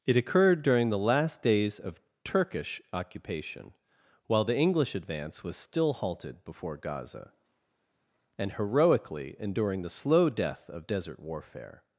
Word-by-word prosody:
It 125 Hz, -1 st, +4 dB
occurred 180 Hz, +6 st, +5 dB
during 120 Hz, -4 st, +4 dB
the 105 Hz, -, +1 dB
last 145 Hz, +9 st, +1 dB
days 105 Hz, -3 st, +3 dB
of 85 Hz, -4 st, -11 dB, 0.2 s
Turkish -, -, -1 dB
occupation, -, -, -8 dB, 0.5 s
while 110 Hz, -1 st, +3 dB
the 120 Hz, 0 st, +1 dB
English 155 Hz, -3 st, +3 dB
advance 80 Hz, -5 st, -7 dB
was -, -, -6 dB
still 160 Hz, -2 st, 0 dB
halted 90 Hz, -9 st, -7 dB
before -, -, -10 dB
Gaza, 70 Hz, -5 st, -10 dB, 1.0 s
and 100 Hz, 0 st, -3 dB
heroically 105 Hz, -, +2 dB
enduring 100 Hz, -2 st, -2 dB
the 85 Hz, -, -7 dB
slow 160 Hz, -, +4 dB
death 125 Hz, -, -4 dB
of 85 Hz, -1 st, -12 dB
desert 95 Hz, -4 st, -5 dB
warfare. 80 Hz, 0 st, -12 dB
110 Hz, 135 wpm, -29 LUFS, 90-145 Hz, 1.0 s, occurred